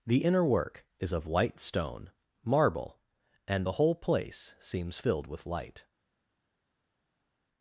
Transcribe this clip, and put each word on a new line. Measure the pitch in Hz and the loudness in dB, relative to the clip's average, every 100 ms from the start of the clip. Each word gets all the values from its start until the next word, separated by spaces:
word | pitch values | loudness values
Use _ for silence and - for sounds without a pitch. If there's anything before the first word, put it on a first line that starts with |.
The | - 127 | 2 2
inner | 160 185 | 4 2
work | 170 104 - - _ _ | 4 2 0 -10 _ _
is | 87 | -2
of | 82 80 | -2 0
white | 85 117 - | 0 0 -2
stone, | - 95 76 57 - _ _ _ | -2 -2 -4 -8 -14 _ _ _
marble, | 113 139 139 80 - - _ _ _ _ - | 0 4 4 2 -8 -14 _ _ _ _ -2
and | 98 | 0
the | 92 | 0
whole | 92 156 | 2 2
place | 170 - 139 - - - - | 2 0 0 -2 -8 -8 -8
seems | - 92 87 - | -6 -4 -4 -2
filled | 123 78 71 | -2 -2 -4
with | 76 85 | -10 -6
light. | 85 58 - _ _ _ _ _ _ _ _ _ _ _ _ _ _ _ _ _ _ | -6 -6 -16 _ _ _ _ _ _ _ _ _ _ _ _ _ _ _ _ _ _